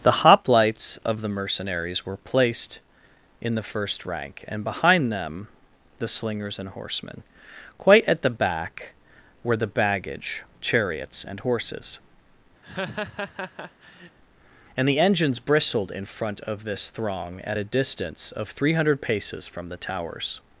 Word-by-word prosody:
The - - +5
hoplites 110 -1 +7
of 110 -1 -1
the 110 - -4
Mercenaries 95 -2 -2
were 95 +1 -7
placed 120 +3 +1 0.6
in 115 0 -3
the 110 - -1
first 100 -1 -3
rank, - - -8
and 105 -1 -6
behind 140 - +4
them 95 0 -6 0.5
the - - -3
slingers 105 -2 0
and 95 0 -9
horsemen; - - -6 0.6
quite 205 +4 +9
at 165 - +2
the 130 - +3
back 115 - -3 0.5
were 120 -1 +2
the 115 0 -2
baggage, 100 -2 -2 0.2
chariots, - - 0
and 100 0 -10
horses; 120 -5 -2 2.8
and 130 +1 +1
the 140 +2 +3
engines 165 -10 +4
bristled 145 - +3
in 95 - -8
front 105 0 -7
of 110 0 -7
this 100 -2 +2
throng 95 -4 -6
at 105 0 -3
a 105 - -2
distance 130 +6 -1
of 110 -3 -6
three 145 - +1
hundred 155 -3 +3
paces 100 - -1
from 85 0 -11
the 90 - -10
towers. 85 -2 -5
110 Hz, 135 wpm, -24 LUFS, 100-125 Hz, 2.8 s, quite